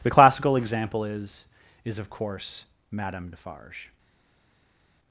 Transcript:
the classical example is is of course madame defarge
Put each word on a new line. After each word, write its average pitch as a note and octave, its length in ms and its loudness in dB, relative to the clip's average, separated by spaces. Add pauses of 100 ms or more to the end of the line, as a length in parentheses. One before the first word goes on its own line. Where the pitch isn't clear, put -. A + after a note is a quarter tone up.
the B2 80 0
classical C3+ 460 8
example A2 480 -4
is G#2 440 -10 (380)
is G#2+ 140 -6
of G2+ 100 -10
course - 560 -10 (260)
madame F#2+ 400 -8
defarge - 640 -18 (1200)